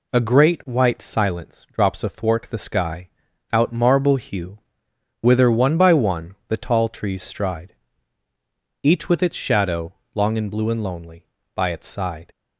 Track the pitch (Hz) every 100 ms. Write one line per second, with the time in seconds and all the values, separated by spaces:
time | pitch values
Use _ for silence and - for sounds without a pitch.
0 | _ 123 110 131 156 170 - 123 127 113
1 | - 117 101 87 80 - _ - 101 -
2 | 110 - 113 113 - 110 - 101 87 82
3 | 90 _ _ _ _ 113 117 117 120 135
4 | 139 135 - 95 87 104 _ _ _ _
5 | _ _ 120 123 123 113 131 160 185 160
6 | 107 85 82 - _ 110 - 117 113 -
7 | 104 95 - - 98 82 87 _ _ _
8 | _ _ _ _ _ _ _ _ 143 170
9 | - 170 180 - - 110 92 85 82 _
10 | _ 104 104 113 107 104 110 113 101 87
11 | 82 82 _ _ _ - 92 85 - -
12 | 92 80 80 _ _